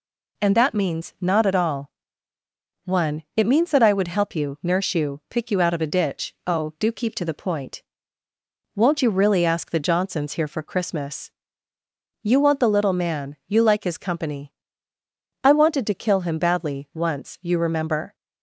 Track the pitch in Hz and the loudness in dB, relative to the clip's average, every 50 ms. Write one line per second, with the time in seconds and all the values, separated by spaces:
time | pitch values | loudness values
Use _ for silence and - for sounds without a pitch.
0 | _ _ _ _ _ _ _ _ 202 202 196 226 240 - - 208 196 185 165 160 | _ _ _ _ _ _ _ _ 0 2 4 4 2 2 0 -2 -2 -2 -2 -4
1 | 165 - _ _ 175 180 190 214 220 202 180 185 175 165 143 139 143 _ _ _ | -6 -10 _ _ -2 2 2 2 2 2 2 2 0 0 -2 -4 -8 _ _ _
2 | _ _ _ _ _ _ _ _ _ _ _ _ _ _ _ _ _ 180 185 185 | _ _ _ _ _ _ _ _ _ _ _ _ _ _ _ _ _ -2 0 0
3 | 165 151 147 156 - _ _ - 214 226 262 311 349 - - 262 240 208 202 196 | 0 0 -2 -4 -8 _ _ 0 2 4 2 2 2 2 4 4 4 4 4 2
4 | 180 170 170 202 202 _ - 165 147 143 139 _ - 175 180 190 190 - - 170 | -2 -2 0 -2 -2 _ -2 -4 -4 -4 -4 _ -2 -2 0 0 -2 -2 0 0
5 | 151 143 139 147 _ _ - 240 226 - 208 185 175 170 175 151 160 151 170 180 | 0 -2 -4 -8 _ _ -4 -4 -2 0 0 2 2 0 0 0 -2 0 0 0
6 | 170 139 - - - - _ _ _ 196 175 160 156 156 - _ - 226 226 - | 0 0 -2 -6 -12 -12 _ _ _ -4 -2 -2 -2 -4 -4 _ -2 -2 -2 -2
7 | 240 220 - - 170 165 - - - 196 170 147 135 - - - _ _ _ _ | -6 -6 -4 -4 -4 -4 -6 -4 -4 -4 -4 -4 -6 -10 -12 -18 _ _ _ _
8 | _ _ _ _ _ _ _ _ _ _ _ _ _ _ _ 196 220 269 302 - | _ _ _ _ _ _ _ _ _ _ _ _ _ _ _ 2 2 2 2 2
9 | 262 233 190 185 202 208 208 180 170 165 165 170 - _ - 160 143 - 170 175 | 0 2 2 2 2 2 2 2 2 2 0 -2 -4 _ -4 -2 0 0 0 0
10 | 190 - - 151 147 143 - - 156 147 - - 156 - - 185 180 - - 156 | 0 -2 -4 -6 -4 -4 -4 -4 -4 -4 -4 -10 -10 -4 -6 -6 -4 -4 -6 -6
11 | 139 143 - - - - _ _ _ _ _ _ _ _ _ _ _ _ _ _ | -6 -6 -10 -12 -14 -18 _ _ _ _ _ _ _ _ _ _ _ _ _ _
12 | _ _ _ _ _ 208 240 277 285 285 285 277 262 220 202 202 202 202 185 180 | _ _ _ _ _ 2 2 4 4 4 2 4 2 2 2 2 2 2 0 0
13 | 175 170 160 147 139 139 147 _ _ _ 196 220 233 226 208 208 - 180 165 - | -2 -2 -4 -4 -6 -8 -12 _ _ _ 0 2 4 4 2 2 -2 -6 -6 -4
14 | - - 170 165 - 151 147 139 151 - _ _ _ _ _ _ _ _ _ _ | -6 -6 -4 -4 -4 -6 -6 -8 -10 -14 _ _ _ _ _ _ _ _ _ _
15 | _ _ _ _ _ _ _ _ - 277 294 302 302 320 302 294 214 214 196 _ | _ _ _ _ _ _ _ _ 4 4 6 6 4 2 2 0 -2 -2 -4 _
16 | - 220 202 190 175 175 160 160 170 170 180 175 170 147 143 139 143 _ _ 160 | 0 0 0 2 2 -2 -2 0 0 0 0 0 -2 -4 -6 -6 -8 _ _ -4
17 | 170 165 151 139 - - - _ - 170 175 165 170 165 165 160 160 160 160 151 | -2 -2 -2 -4 -8 -14 -18 _ -4 -2 0 0 0 0 0 -2 -2 -2 -2 -4
18 | 160 196 _ _ _ _ _ _ | -4 -8 _ _ _ _ _ _